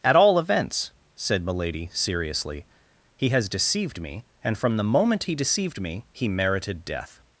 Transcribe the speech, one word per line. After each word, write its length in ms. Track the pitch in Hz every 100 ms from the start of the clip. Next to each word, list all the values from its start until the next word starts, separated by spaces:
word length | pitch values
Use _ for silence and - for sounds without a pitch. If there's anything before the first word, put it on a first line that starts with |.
"At 120 | 127
all 240 | 151 202 175
events," 520 | 170 202 - - - _ _
said 300 | - - 98
Milady, 460 | 87 90 85 80 85
seriously, 720 | - - 87 80 73 73 73 - _ _ _ _
"he 140 | _ 131
has 180 | 127 98
deceived 540 | - - 190 180 -
me, 240 | 78 85 - _
and 140 | 120 110
from 200 | 123 110
the 60 |
moment 420 | 104 131 226 220
he 100 | -
deceived 440 | 151 139 - 185 101
me, 260 | 90 90 -
he 160 | - 117
merited 560 | 95 95 95 98 85
death." 380 | 82 69 - - _ _